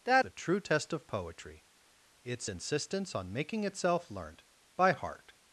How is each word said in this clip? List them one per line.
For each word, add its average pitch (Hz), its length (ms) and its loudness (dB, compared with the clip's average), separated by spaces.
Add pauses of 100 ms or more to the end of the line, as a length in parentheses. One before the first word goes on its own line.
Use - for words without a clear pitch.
That 254 220 6
the 233 120 2
true 196 300 0
test - 320 2
of - 140 -6
poetry, 82 560 -8 (600)
its 123 260 -6
insistence 147 680 -4
on 92 180 -4
making 156 300 -2
itself 175 480 0
learnt 82 320 -10 (320)
by 185 160 6
heart. - 440 -6 (180)